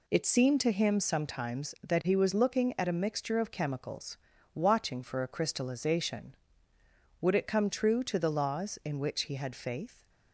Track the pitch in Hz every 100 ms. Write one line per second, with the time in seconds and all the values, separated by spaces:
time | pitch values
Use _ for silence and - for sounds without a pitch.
0 | _ 175 - 240 262 285 247 190 214 208
1 | - 156 151 - 120 123 147 - - 170
2 | 175 190 190 196 254 262 247 - 180 170
3 | 202 - - 226 220 - 151 131 - 104
4 | - - _ _ _ 156 175 220 - 127
5 | 127 131 131 - 156 - 127 123 151 170
6 | - 120 - - _ _ _ _ _ _
7 | _ _ 175 185 - 214 208 - 214 233
8 | 254 190 160 151 139 143 202 - 151 143
9 | 147 - - 135 139 123 127 123 226 -
10 | _ _ _